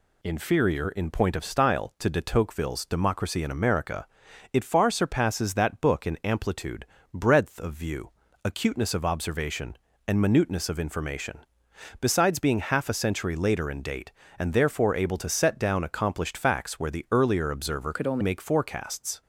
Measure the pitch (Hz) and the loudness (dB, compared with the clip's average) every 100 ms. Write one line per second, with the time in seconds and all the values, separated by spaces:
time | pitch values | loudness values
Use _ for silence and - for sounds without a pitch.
0 | _ _ 87 80 - 175 107 73 80 98 | _ _ -4 -4 2 4 4 2 -2 -2
1 | 82 - 98 82 - - 135 73 50 _ | -4 2 2 0 -4 2 2 2 -2 _
2 | 104 80 - 120 110 - 71 62 - 87 | -2 -2 2 2 2 -2 -4 -4 -4 0
3 | 95 92 - 92 76 71 117 90 - - | 0 0 -4 -2 -4 0 2 2 0 -10
4 | - _ - - - 131 - 165 226 - | -10 _ -20 -20 -2 -2 2 2 4 2
5 | 175 135 117 - 107 98 110 - 151 87 | -2 2 0 0 -2 2 0 2 2 2
6 | 87 80 98 110 - 90 69 57 - _ | -2 -4 -2 -2 -2 -4 -8 -10 -14 _
7 | _ 92 104 147 98 - 87 76 82 71 | _ -2 4 4 4 -8 -10 -6 -6 -6
8 | - _ _ _ - - 226 156 107 92 | -8 _ _ _ -6 -2 -2 0 -2 0
9 | 82 85 - 80 76 - 62 - _ _ | -2 -2 -4 -4 -4 -6 -8 -12 _ _
10 | - 101 101 123 - 90 - 82 78 85 | 0 4 6 6 4 -2 -4 -4 -4 -4
11 | 76 71 - - _ _ _ - - - | -6 -8 -10 -14 _ _ _ -20 -20 -4
12 | 127 - 180 165 147 110 - 135 - 120 | 0 4 2 4 2 2 2 -2 0 -2
13 | 110 101 95 80 101 101 76 71 71 67 | 0 0 -2 0 0 0 -2 -6 -6 -8
14 | - _ - - 87 95 147 - 110 95 | -10 _ -20 -4 0 4 2 4 2 2
15 | 92 92 90 - 165 - 104 95 82 - | 0 -2 -4 0 0 2 0 0 -2 -2
16 | 107 92 85 - 135 76 - - 80 82 | -2 0 -6 0 0 0 -6 -6 -4 -4
17 | - 120 131 95 76 71 80 71 71 - | 0 2 4 2 0 -2 -4 -4 -4 -4
18 | 139 127 98 92 - 156 - - - - | -2 0 0 -2 0 0 0 -8 -8 -10
19 | - - | -8 -10